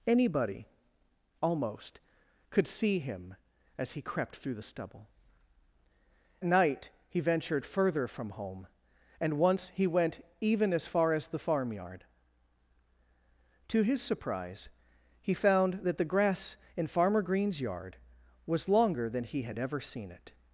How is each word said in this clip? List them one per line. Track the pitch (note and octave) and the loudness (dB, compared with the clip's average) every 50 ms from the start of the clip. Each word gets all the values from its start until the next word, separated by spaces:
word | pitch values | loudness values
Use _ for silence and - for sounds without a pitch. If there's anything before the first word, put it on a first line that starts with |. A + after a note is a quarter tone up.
| _ | _
Anybody, | A3+ A#3 B3 B3 A3 D3+ C#3+ A#2+ G2+ G2 A2+ G#2+ - _ _ _ _ _ _ _ _ _ _ _ _ _ _ | 4 4 6 6 4 4 2 0 0 -2 -8 -12 -16 _ _ _ _ _ _ _ _ _ _ _ _ _ _
almost, | - E3 E3+ D#3 C3 G#2+ G#2+ - - - _ - _ _ _ _ _ _ _ _ _ _ | 0 2 2 2 0 -2 -4 -8 -14 -16 _ -18 _ _ _ _ _ _ _ _ _ _
could | - G#3 F3 | 2 2 2
see | - - - A3+ G#3 G3 | 2 -2 0 2 2 2
him | F3 C3 C3+ G2+ F2+ F2+ F#2 F#2+ _ _ _ _ _ _ _ _ | 0 -2 -4 -8 -8 -10 -14 -16 _ _ _ _ _ _ _ _
as | - C3 - | -6 -6 -6
he | - D#3 | -6 -10
crept | - - - E3+ C3 - - | -10 -6 -4 -4 -6 -6 -8
through | - - C#3 B2 | -10 -6 -6 -6
the | G#2 | -6
stubble. | G2+ - - - G#2 G2 - - G#2+ _ _ _ _ _ _ _ _ _ _ _ _ _ _ _ _ _ _ _ _ _ _ _ _ _ _ _ F#3+ | -8 -12 -10 -10 -12 -12 -12 -20 -20 _ _ _ _ _ _ _ _ _ _ _ _ _ _ _ _ _ _ _ _ _ _ _ _ _ _ _ 0
Night | F3 F3 F#3+ F#3 D3+ C3 - - - _ _ _ _ | 4 4 6 6 4 2 -2 -8 -20 _ _ _ _
he | - F3+ | -4 0
ventured | C#3+ E3 E3 D#3+ - - E3 C#3 - | 2 2 0 0 0 -2 -2 -2 -2
further | - - G3 F#3+ F#3+ D#3 D3+ B2+ | -2 0 2 2 2 2 0 -4
from | A#2 - - A#2+ G#2 | -4 -6 -10 -10 -10
home. | G2 A2 G#2 F#2+ F#2+ F#2+ G2 - _ _ _ _ _ _ _ _ _ _ | -8 -8 -8 -8 -10 -12 -14 -18 _ _ _ _ _ _ _ _ _ _
And | E3 D#3+ D3+ D3 | -2 -2 2 4
once | E3 F3+ F#3 F#3+ - - - | 4 4 4 2 -2 -8 -2
he | - F#3+ | 0 0
went | F3+ D#3+ F3+ E3+ D#3+ - - - _ _ _ | 2 4 2 2 2 -2 -6 -20 _ _ _
even | A3 G#3+ A3 G3+ G#3+ G3 | 0 2 2 4 2 2
as | F3 D#3+ - | 2 0 -2
far | - - E3+ E3 D#3+ | 0 2 2 4 4
as | D#3+ D#3 D3 - | 2 0 -2 -6
the | - D3 | -8 -6
farmyard. | - - D#3 C#3 B2+ A#2+ A2 G2 F2+ F2 F#2 F#2+ - _ _ _ _ _ _ _ _ _ _ _ _ _ _ _ _ _ _ _ _ _ _ _ _ _ _ _ _ _ _ _ _ - | 0 0 0 0 0 -2 -6 -8 -8 -10 -12 -16 -18 _ _ _ _ _ _ _ _ _ _ _ _ _ _ _ _ _ _ _ _ _ _ _ _ _ _ _ _ _ _ _ _ 0
To | - A3+ | 2 2
his | G#3 G#3+ C#4+ B3+ | 4 4 2 0
surprise | - - A#3+ - - C3 G#2 F#2 F2+ F2+ F#2+ - - - - _ _ _ _ _ _ _ _ _ | 0 -4 -4 -4 -2 -4 -4 -4 -4 -8 -10 -12 -14 -16 -18 _ _ _ _ _ _ _ _ _
he | _ - F3+ | _ -4 -2
found | - - G3+ F#3+ F#3+ F#3+ F#3+ F#3 G3 | 4 4 4 6 6 4 2 0 -2
that | - F3+ E3+ - | -2 -2 0 0
the | E3+ | -2
grass | D3+ F3+ G3 G#3 G3+ F#3 - - - - _ - - - | 0 2 2 2 2 0 -2 -6 -12 -14 _ -20 -10 -6
in | - E3 - | -6 -6 -2
Farmer | - F3 E3+ G3 G#3 A3 | 2 2 2 4 4 0
Green's | F#3+ D#3+ F#3+ G3 G3+ G#3 F3+ C#3+ | 0 0 0 0 0 -2 -2 -2
yard | C3 G#2+ F#2 F2 F2+ F#2+ - - - - - - - - _ _ _ | -4 -4 -4 -6 -8 -12 -16 -18 -20 -20 -20 -20 -20 -20 _ _ _
was | - E3 D#3+ - F3+ | -2 -2 -2 2 4
longer | G3 A3 A#3 G#3+ E3 A#2+ A#2 A2+ | 4 4 4 4 2 -2 -2 -2
than | A2 B2 A#2+ | -2 -4 -6
he | A2+ - C#3+ | -4 -4 -4
had | A#2 A#2 G#2 A2+ | -4 -4 -4 -6
ever | B2+ C3 D3+ C#3 | -4 -4 -4 -6
seen | - - - B2 G#2 F#2 | -8 -8 -10 -10 -10 -12
it. | E2+ - _ - - _ _ _ | -14 -18 _ -20 -20 _ _ _